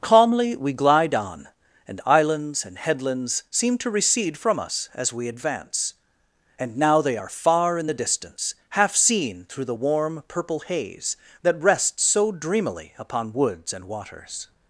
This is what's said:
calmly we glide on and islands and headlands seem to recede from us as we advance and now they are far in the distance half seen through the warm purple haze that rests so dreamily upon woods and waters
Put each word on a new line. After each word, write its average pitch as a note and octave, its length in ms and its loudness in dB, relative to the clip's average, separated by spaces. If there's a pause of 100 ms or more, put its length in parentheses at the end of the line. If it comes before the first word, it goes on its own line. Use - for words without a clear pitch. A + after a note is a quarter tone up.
calmly A#3 540 6
we C#3 180 -2
glide C#3+ 400 4
on F#2 340 -4 (400)
and G2 180 -10
islands D3+ 600 2
and F2+ 120 -16
headlands C3 720 -2
seem B3 260 0
to A#3+ 120 -4
recede G3+ 480 0
from A3 220 0
us - 360 -8
as B2+ 180 -4
we A#2+ 140 -6
advance A#2+ 680 -6 (640)
and A#2+ 180 -6
now D3+ 260 4
they C3+ 160 0
are F#2+ 140 -8
far E3+ 480 2
in D#3+ 120 -2
the D#3 60 -2
distance - 600 -6 (160)
half G3+ 260 2
seen A#2 540 0
through C3+ 160 -6
the B2 80 -4
warm D3+ 560 -2
purple E3 320 -4
haze - 560 -6 (260)
that E3 200 2
rests - 420 2
so G#3 260 2
dreamily D3+ 680 -4
upon A#2 340 -6
woods G#2+ 400 0
and F2+ 140 -12
waters - 640 -12 (220)